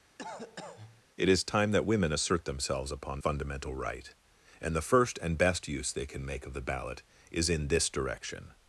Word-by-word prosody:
It 95 Hz, -, +3 dB
is 95 Hz, -1 st, +6 dB
time 105 Hz, -1 st, +3 dB
that 100 Hz, -, +4 dB
women 100 Hz, -6 st, +3 dB
assert 75 Hz, -, +2 dB
themselves 70 Hz, 0 st, -3 dB
upon 70 Hz, -1 st, -8 dB
fundamental 70 Hz, -2 st, -4 dB
right, 65 Hz, -1 st, -7 dB, 0.5 s
and 80 Hz, -, -3 dB
the 80 Hz, -, +1 dB
first 125 Hz, +6 st, +4 dB
and 85 Hz, -1 st, -2 dB
best 90 Hz, +2 st, +3 dB
use 70 Hz, -3 st, -2 dB
they -, -, -5 dB
can 65 Hz, -, -10 dB
make 70 Hz, -, -7 dB
of -, -, -12 dB
the -, -, -7 dB
ballot -, -, -6 dB, 0.3 s
is 85 Hz, +1 st, +2 dB
in 80 Hz, -4 st, 0 dB
this -, -, +4 dB
direction. -, -, -6 dB
80 Hz, 180 wpm, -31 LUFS, 70-90 Hz, 0.5 s, is